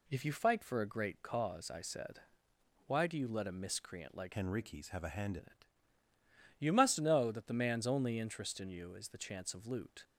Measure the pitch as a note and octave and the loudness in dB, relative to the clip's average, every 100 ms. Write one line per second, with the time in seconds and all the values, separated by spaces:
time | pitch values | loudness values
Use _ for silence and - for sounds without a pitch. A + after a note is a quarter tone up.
0 | - C3+ D3+ C#3+ A3+ A#3 - B2 G#2 A2 | -4 -4 -2 4 4 4 0 -2 0 0
1 | G2+ - - A#2+ G#2 F2 - D#2+ - - | -2 -2 -4 -2 -2 -4 -8 -8 -6 -6
2 | - - - _ _ _ _ _ - C#3 | -8 -10 -20 _ _ _ _ _ 0 2
3 | E3+ E3 B2 A2 G2 F#2 F#2+ - - F2+ | 2 2 0 0 -2 -4 -2 -4 -4 -10
4 | D2 E2 F#2 G#2+ F#2 G#2+ - D2 - F#2 | -10 -8 -6 -2 0 0 -2 -10 -8 -6
5 | D#2+ G2+ G2+ F2+ - - - _ _ _ | -4 -2 -2 -2 -6 -20 -20 _ _ _
6 | _ _ _ - - - D3 G#3+ C4 - | _ _ _ -20 -20 -2 4 6 6 6
7 | D#3 D#3 A#2 A2 - A#2 B2 A#2 A#2 C#3 | 6 8 6 0 -2 2 2 2 2 2
8 | B2 A2+ A2 - G2+ - F#2+ F2+ F2 F#2+ | 2 0 -2 -4 -6 -6 -6 -6 -8 -10
9 | - - - G2 F2+ F#2+ A2 B2 - - | -12 -10 -8 -6 -6 -8 -4 -4 -6 -14
10 | - | -20